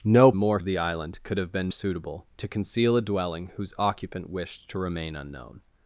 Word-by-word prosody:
No 125 +4 +10
more 105 +1 +3
of 90 - -6
the 95 -1 0
island 85 0 -3
could 100 - -4
have 90 -3 -2
been 95 -1 -1
suitable 95 -3 -5
to - - -7
conceal 120 +3 +2
a - - +5
dwelling 90 -4 -3
whose 100 -1 -7
occupant 95 -4 -2
wished 90 -2 -8
to - - -7
remain 85 -4 -4
unknown. 70 -3 -13
95 Hz, 195 wpm, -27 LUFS, 85-100 Hz, -, No